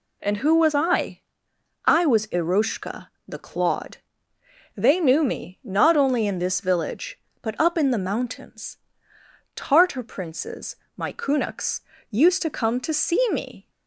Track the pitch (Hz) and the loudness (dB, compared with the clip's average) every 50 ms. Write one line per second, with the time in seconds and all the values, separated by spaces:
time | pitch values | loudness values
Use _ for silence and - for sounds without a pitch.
0 | _ _ _ _ - 208 208 202 247 302 320 330 320 311 302 285 311 359 330 160 | _ _ _ _ -4 -4 -4 0 2 2 4 4 4 4 2 0 0 0 0 0
1 | 95 - 180 _ _ _ _ _ _ _ _ _ _ _ _ _ _ - 269 330 | -2 -4 -10 _ _ _ _ _ _ _ _ _ _ _ _ _ _ 2 2 4
2 | 349 311 240 208 - - - 180 165 160 180 202 220 - - - - - - - | 4 4 2 2 0 0 -2 -2 0 2 2 0 0 0 -4 -8 -8 -8 -8 -8
3 | 175 _ _ _ _ - - - - - - 175 180 175 151 - - - - - | -12 _ _ _ _ -12 -12 -12 -12 -8 -4 0 0 0 0 -2 -6 -12 -14 -18
4 | _ _ _ _ _ _ _ _ _ _ _ - _ _ _ - 185 254 320 - | _ _ _ _ _ _ _ _ _ _ _ -20 _ _ _ 2 4 4 4 4
5 | 349 262 262 302 285 226 170 135 - 180 185 _ _ 226 185 196 247 320 330 302 | 4 4 4 4 2 0 0 -2 -6 -12 -14 _ _ -2 2 4 4 4 6 4
6 | 277 262 254 233 214 208 190 175 175 185 - - - 185 180 170 160 117 - - | 2 2 2 0 0 0 0 -2 -2 -2 -2 -2 0 0 0 0 0 -4 -6 -8
7 | - - - _ _ _ _ _ - 226 214 - 302 349 339 339 294 269 247 202 | -10 -12 -14 _ _ _ _ _ -8 -8 -2 0 0 0 2 2 0 2 2 0
8 | 185 190 202 233 254 240 - - - - _ 220 - - - _ _ _ _ _ | 0 -2 -2 -2 -4 -4 -8 -12 -14 -16 _ -10 -10 -10 -10 _ _ _ _ _
9 | _ _ _ - _ _ _ _ _ _ _ - - - 269 320 359 349 - 262 | _ _ _ -20 _ _ _ _ _ _ _ -14 -2 4 4 4 4 4 0 -8
10 | 226 - - - 180 165 160 - - - - - - - - _ _ _ _ - | -10 -8 -8 -8 -8 -6 -6 -6 -6 -6 -8 -6 -6 -8 -8 _ _ _ _ -6
11 | 170 151 - - - - 285 294 190 - - - - - - - _ _ _ - | -6 -6 -6 -6 -2 -2 0 0 0 -4 -6 -6 -6 -4 -6 -6 _ _ _ -20
12 | _ _ - 208 294 359 349 - - 311 - - 240 226 233 247 247 - 302 - | _ _ 0 4 4 4 4 2 -4 -4 -4 0 -2 0 0 -2 -2 -2 -2 0
13 | - - 339 359 508 466 330 185 - - - 190 _ _ _ _ _ | 0 0 2 2 2 2 0 -2 -4 -8 -14 -18 _ _ _ _ _